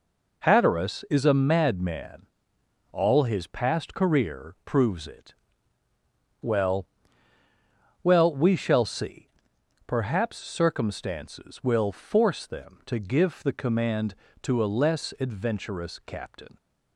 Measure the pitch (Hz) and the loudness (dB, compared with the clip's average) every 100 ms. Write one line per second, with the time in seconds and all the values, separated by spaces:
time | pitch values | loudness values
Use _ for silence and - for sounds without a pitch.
0 | _ _ _ _ - 220 180 85 98 - | _ _ _ _ 4 6 6 2 -2 -6
1 | - 143 143 139 135 170 151 92 90 78 | -2 2 4 4 4 4 2 0 -4 -4
2 | - - _ _ _ _ _ _ _ - | -10 -18 _ _ _ _ _ _ _ 0
3 | 101 139 123 104 - - 123 165 - - | 2 4 2 -2 -6 -4 -2 -2 -6 -2
4 | 190 151 90 67 73 - - 139 120 87 | 2 2 0 -6 -14 -18 -2 2 2 0
5 | 73 60 - _ _ _ _ _ _ _ | -10 -16 -20 _ _ _ _ _ _ _
6 | _ _ _ _ 123 104 95 98 - _ | _ _ _ _ -2 0 2 -2 -4 _
7 | _ _ _ _ _ _ _ _ _ _ | _ _ _ _ _ _ _ _ _ _
8 | 175 175 165 139 175 185 - 135 110 - | 2 4 4 4 2 2 2 2 2 -4
9 | - - _ _ _ _ _ _ - 123 | -8 -10 _ _ _ _ _ _ -4 -4
10 | 104 165 226 - - - 165 - 110 - | -2 -2 -4 -8 -16 -2 0 0 -4 -4
11 | - 80 73 - - - 127 117 104 - | -8 -8 -10 -18 -20 -6 0 2 2 -2
12 | - 214 220 - - 73 - - - 120 | 0 2 2 -2 -10 -12 -14 -20 -6 -6
13 | 95 135 180 - 147 - 127 117 117 107 | -2 0 0 0 -4 -2 -2 0 0 0
14 | 107 - _ _ - 123 107 107 151 160 | -4 -6 _ _ -2 0 2 2 0 0
15 | - - 131 101 117 107 - 92 85 - | -8 -6 -6 -4 -4 -4 -6 -8 -8 -12
16 | - 78 65 - - - _ _ _ | -14 -12 -12 -18 -20 -20 _ _ _